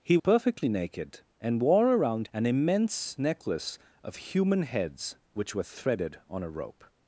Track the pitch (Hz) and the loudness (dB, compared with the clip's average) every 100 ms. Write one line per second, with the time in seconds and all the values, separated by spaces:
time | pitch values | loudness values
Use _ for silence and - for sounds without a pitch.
0 | - 170 185 233 247 - 135 101 85 - | 4 4 6 4 2 0 0 0 -2 -6
1 | 73 - _ _ 117 117 127 190 247 240 | -10 -12 _ _ -2 2 4 4 4 4
2 | 135 110 110 110 117 131 156 196 220 - | 2 -2 -4 -2 0 2 2 2 0 -4
3 | - - 143 160 110 80 - - _ _ | -10 -4 -4 -2 -4 -4 -6 -14 _ _
4 | - - - 185 190 196 147 120 85 67 | -14 -12 -4 0 2 2 0 -2 -2 -6
5 | - - _ 104 104 104 - - 131 110 | -14 -14 _ -6 -4 -4 -6 -4 -2 -2
6 | 82 78 _ 92 85 78 58 - - _ | -4 -8 _ -8 -6 -8 -10 -14 -20 _